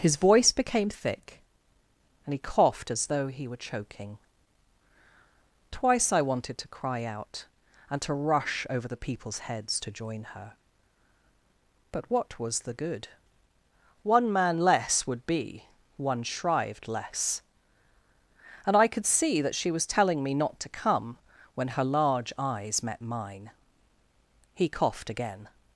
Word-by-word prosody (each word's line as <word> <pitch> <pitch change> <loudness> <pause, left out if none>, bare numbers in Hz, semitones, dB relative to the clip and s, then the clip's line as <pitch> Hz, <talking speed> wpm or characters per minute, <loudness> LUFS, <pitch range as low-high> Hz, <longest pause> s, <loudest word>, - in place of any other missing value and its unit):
His 165 -4 +5
voice 215 - +9
became 230 -5 0
thick, - - -7 0.8
and 145 - -5
he 140 - -4
coughed - - +3
as 115 -1 0
though 140 -2 -1
he 135 0 -9
were 120 0 -10
choking. 105 -2 -10 1.5
"Twice 250 -1 +4
I - - +5
wanted 130 -3 -3
to - - -11
cry 125 -3 -4
out, 105 -2 -9 0.4
and 140 0 -5
to 145 - -2
rush 145 0 0
over 125 -2 -4
the 120 -1 -10
people's 110 -5 -7
heads 110 -2 -2
to 110 - -9
join 110 0 -10
her. - - -16 1.4
But - - -7
what 245 -1 -1
was 115 -2 -1
the 120 - -8
good? 155 +7 -7 0.9
One 230 0 +4
man 180 -3 +3
less 180 +2 +4
would 125 -1 -6
be 165 0 -3 0.3
one 135 -4 -2
shrived - - -2
less; - - -2 1.2
and 195 - +3
I 220 +2 +9
could 230 -2 -6
see 325 - +5
that 140 - -1
she 180 - 0
was 165 -1 +1
telling 180 -9 +3
me 135 0 -2
not 150 +2 -1
to - - -6
come, 115 +3 -1 0.3
when 130 +1 -4
her 135 - +3
large 135 -3 +1
eyes 110 -6 -1
met 115 0 -7
mine." 110 -2 -9 1.0
He - - +2
coughed - - -2
again. 105 -3 -8
135 Hz, 145 wpm, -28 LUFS, 115-165 Hz, 1.5 s, voice